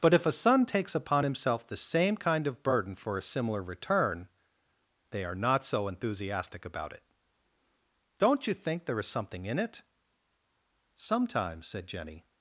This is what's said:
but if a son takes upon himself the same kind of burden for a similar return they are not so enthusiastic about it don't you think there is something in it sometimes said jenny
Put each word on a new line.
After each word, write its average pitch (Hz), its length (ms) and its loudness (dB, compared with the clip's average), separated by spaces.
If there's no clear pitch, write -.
but 165 140 8
if 165 100 4
a 165 60 4
son 247 340 6
takes 196 300 -2
upon 143 300 2
himself 131 440 0
the 101 100 -6
same 185 380 2
kind 156 320 0
of 127 160 -6
burden 104 320 2
for 101 220 -4
a 92 40 -2
similar 113 400 -2
return 92 680 -2
they 98 140 -4
are 87 100 -4
not 123 300 0
so 104 240 -2
enthusiastic 98 760 -6
about 78 280 -8
it - 100 -18
don't 269 300 2
you 214 60 -2
think 165 320 -4
there 117 140 -2
is 101 80 -4
something 95 400 -6
in 120 100 -2
it 226 240 -4
sometimes 104 720 -2
said 92 200 -8
jenny 80 380 -10